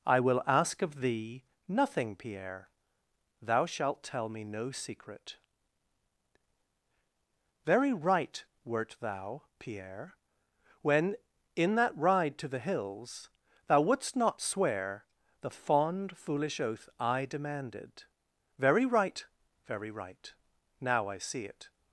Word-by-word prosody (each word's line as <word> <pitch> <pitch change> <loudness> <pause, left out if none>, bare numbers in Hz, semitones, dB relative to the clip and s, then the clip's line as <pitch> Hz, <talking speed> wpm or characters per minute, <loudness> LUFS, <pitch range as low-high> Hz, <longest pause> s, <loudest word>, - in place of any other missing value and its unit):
I 125 - +7
will 125 0 +4
ask 165 +5 +4
of 150 -9 -3
thee 120 0 -3 0.2
nothing, 195 - +1
Pierre; 95 -4 -11 0.7
thou - - +4
shalt - - -2
tell 110 - -5
me 110 -1 -9
no 110 +5 -6
secret. 135 - -10 2.3
Very 270 +3 +5
right 180 - +1 0.2
wert 115 -1 -4
thou, 100 +7 -7 0.2
Pierre, 95 -5 -12 0.7
when, 155 +7 +4 0.4
in 175 +5 +4
that 235 -6 +4
ride 170 -2 +4
to 150 - -5
the 130 -2 -5
hills, 110 - -5 0.4
thou 145 - +7
wouldst 265 - +2
not 230 -5 +2
swear 100 - 0 0.4
the - - -6
fond, 175 +5 +1
foolish 150 -2 -3
oath 110 -1 -4
I 125 +3 +1
demanded. 145 -4 -8 0.5
Very 135 - +6
right, 220 -7 +2 0.4
very 105 +1 -6
right; 100 -4 -12 0.5
now 120 -5 +2
I 100 -2 -8
see - - -5
it. - - -14
135 Hz, 120 wpm, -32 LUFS, 110-175 Hz, 2.3 s, I